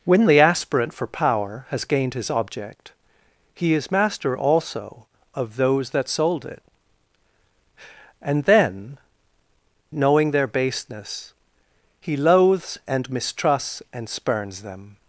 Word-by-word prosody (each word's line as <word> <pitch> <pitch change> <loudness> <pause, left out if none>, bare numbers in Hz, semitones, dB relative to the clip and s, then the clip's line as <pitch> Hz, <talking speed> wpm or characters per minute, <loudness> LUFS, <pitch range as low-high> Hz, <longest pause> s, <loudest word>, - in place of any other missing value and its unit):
"When 185 +5 +5
the 145 -5 +7
aspirant 150 -6 +3
for - - -6
power 105 +5 -2
has - - -4
gained 135 -3 -1
his 120 -5 -5
object, 115 -3 -6 0.6
he 165 -2 0
is 150 - -4
master 195 -9 0
also 120 -7 -2 0.3
of 120 -4 -6
those 135 -1 0
that 135 - -2
sold 160 0 -1
it; - - -14 1.6
and 145 0 -2
then, 140 - +3 1.0
knowing 150 +1 +3
their 140 -2 +2
baseness, 130 -6 -5 0.7
he 155 - -5
loathes 185 +5 +4
and 130 -1 -3
mistrusts 135 +3 -2
and 120 -2 -10
spurns 105 -5 -5
them. 100 0 -16
135 Hz, 120 wpm, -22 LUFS, 115-155 Hz, 1.6 s, the